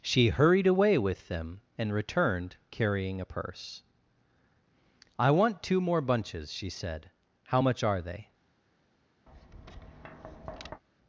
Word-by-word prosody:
She 120 -3 +4
hurried 175 - +5
away 195 +2 +5
with 95 -2 -3
them 85 +2 -8 0.2
and 110 -3 -3
returned 105 - -1 0.2
carrying 95 -4 -2
a - - -7
purse. - - -11 1.4
"I 125 +3 +5
want 195 +4 +3
two 185 0 0
more 175 -2 +1
bunches," 110 - -3
she - - -7
said. 80 -1 -9 0.4
"How 130 - +2
much 130 -1 +1
are 100 -5 0
they?" 90 +5 -12
115 Hz, 115 wpm, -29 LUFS, -, 1.4 s, hurried